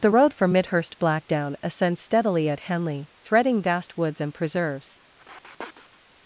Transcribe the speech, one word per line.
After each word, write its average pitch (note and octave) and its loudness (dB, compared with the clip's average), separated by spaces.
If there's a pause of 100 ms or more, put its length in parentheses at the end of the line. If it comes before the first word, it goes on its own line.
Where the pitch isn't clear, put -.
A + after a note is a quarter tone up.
The G#3+ 4
road B3 6
from F3+ 2
Midhurst F3+ 0
Blackdown D#3 0
ascends F3 -2
steadily F#3+ 2
at C#3+ -2
Henley, E3 -4 (140)
threading A#3 2
vast F3 -2
woods D#3 -2
and D3 -2
preserves. D#3 -4 (1200)